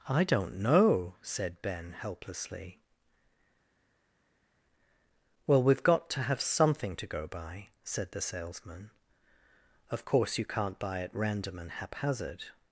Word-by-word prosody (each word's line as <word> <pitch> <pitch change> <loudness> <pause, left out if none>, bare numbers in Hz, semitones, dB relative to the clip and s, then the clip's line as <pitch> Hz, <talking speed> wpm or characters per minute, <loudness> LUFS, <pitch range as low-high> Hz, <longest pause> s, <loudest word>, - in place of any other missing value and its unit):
"I 145 +6 +4
don't 95 - +1
know," 100 - +5
said 85 -1 -4
Ben, 85 -3 -6
helplessly. 80 - -9 2.7
"Well, 140 -3 +7
we've 135 +1 +5
got 170 -1 +5
to 135 - -1
have 135 +1 0
something 150 - +3
to - - -6
go 75 - -6
by," 90 +4 -11
said - - -4
the - - -7
salesman; 90 +3 -7 1.0
"of - - -5
course - - +2
you - - -1
can't 100 -3 -3
buy 95 -2 -4
at 90 - -7
random 105 -3 -3
and 85 -2 -11
haphazard." 140 -2 -5
100 Hz, 125 wpm, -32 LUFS, 90-135 Hz, 2.7 s, Well